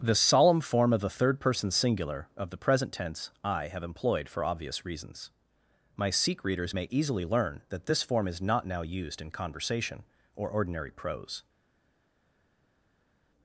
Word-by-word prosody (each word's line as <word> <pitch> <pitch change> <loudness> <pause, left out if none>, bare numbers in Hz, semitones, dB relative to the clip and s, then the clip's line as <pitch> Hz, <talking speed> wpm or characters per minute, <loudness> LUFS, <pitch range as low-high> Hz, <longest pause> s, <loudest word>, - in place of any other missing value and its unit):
The 115 -2 +4
solemn 170 +9 +8
form 120 -3 +4
of 110 - +3
the 100 -2 -2
third 130 +4 +2
person 125 -7 +1
singular 95 - +1
of 100 -3 -6
the 95 - -11
present 135 -1 +2
tense 85 -3 -6
I - - -2
have 90 -1 -8
employed 85 -1 -1
for - - -4
obvious 80 -6 -4
reasons. 85 -4 -10 0.7
My 100 -1 0
Sikh 175 - +2
readers 95 0 -2
may 90 -3 -3
easily 135 - 0
learn 80 - 0
that - - -9
this 155 -1 +3
form 115 -5 +1
is 90 -1 -6
not 110 +4 +1
now 90 -2 -4
used 85 -1 -7
in 80 - -11
conversation 115 +7 -4 0.3
or - - -4
ordinary 90 -9 -3
prose. - - -8
95 Hz, 160 wpm, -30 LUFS, 85-120 Hz, 0.7 s, solemn